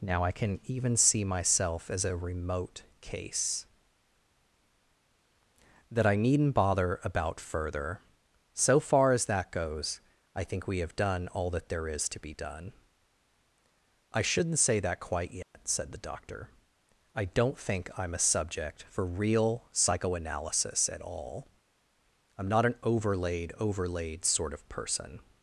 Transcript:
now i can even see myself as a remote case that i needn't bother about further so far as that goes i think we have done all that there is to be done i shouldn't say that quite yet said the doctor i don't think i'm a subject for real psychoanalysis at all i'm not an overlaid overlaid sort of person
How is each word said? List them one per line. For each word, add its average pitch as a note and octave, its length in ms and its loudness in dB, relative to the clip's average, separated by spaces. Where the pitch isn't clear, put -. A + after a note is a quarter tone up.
now F2+ 220 0
i F2+ 80 2
can G2+ 340 -2
even B2 320 0
see - 260 4
myself F2+ 680 0
as F#2+ 120 -2
a F#2 140 -2
remote F2+ 680 -4
case - 640 -4
that A2+ 160 4
i G2+ 100 6
needn't C#3 380 4
bother F#2+ 500 4
about E2+ 360 -2
further D#2 640 -4
so C3+ 280 6
far C3+ 320 6
as A#2+ 120 2
that F#2+ 280 -2
goes D#2 480 -4
i F#2+ 80 -2
think F#2+ 240 -4
we F#2+ 120 0
have E2 180 -4
done F#2 320 0
all F2+ 220 -2
that E2+ 180 -4
there E2 180 -2
is D2+ 220 -2
to - 100 -8
be D2+ 140 -10
done D#2 400 -10
i A2+ 80 2
shouldn't E3 380 2
say G#2+ 220 4
that F2+ 180 -2
quite F2+ 320 -4
yet - 380 -12
said - 240 -4
the - 40 -12
doctor - 520 -12
i A2 100 0
don't A#2+ 320 2
think F#2 400 -4
i'm F2+ 160 -4
a E2+ 60 -4
subject E2 680 0
for G2 160 -2
real A2 680 0
psychoanalysis D#2+ 1160 -2
at F2 120 -8
all E2+ 460 -10
i'm F#2+ 80 -2
not A2 180 4
an A#2+ 160 2
overlaid G2 800 0
overlaid F2+ 680 -2
sort D2+ 300 0
of - 120 -16
person - 520 -6